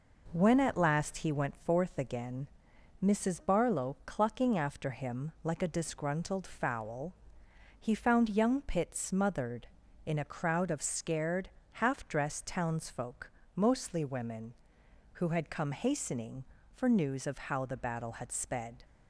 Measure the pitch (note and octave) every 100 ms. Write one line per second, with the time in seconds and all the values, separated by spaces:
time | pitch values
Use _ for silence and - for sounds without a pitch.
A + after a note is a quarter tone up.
0 | _ - - E3 G3+ B3+ C4+ - E3 D3+
1 | D3 - E3 D3 C#3 - - E3+ F#3 -
2 | B2+ A#2+ B2 B2+ C#3 - - - - -
3 | F#3+ G#3 G3 E3+ - G3 A#3 D#3+ B2+ -
4 | - - G#3+ - B3+ G3 D3 - C#3+ A#2+
5 | C3 B2 D3+ - - E3 F3+ E3+ D#3 -
6 | C#3+ D3 E3+ F#3+ F3+ - D3 A#2 G#2+ A#2+
7 | D#3+ - - - - - - - - G#3+
8 | A#3+ A#3+ A3+ G3+ A3+ C4+ - F3+ D#3 -
9 | - F#3 G3 D#3+ A#2+ A#2+ - - - -
10 | - D3+ C#3 - E3+ E3 F#3 D3+ - -
11 | - D#3+ D#3+ F3+ F#3+ - - - A#3 C#4+
12 | - D#3 D3 - - - E3 D#3+ - -
13 | B2 - - - - - G#3+ B3+ - E3+
14 | C#3+ C3 A#2 A2+ A2+ - - _ - -
15 | - - F3 E3+ D3+ - D3 C#3 B3+ D4
16 | - B2+ A2+ C3 - - - - B3+ A3+
17 | C#3+ C3+ D3 C3 - C#3 B2+ C3 B2 A#2
18 | A#2 A2+ B2 - - B2+ A#2 A#2+ - -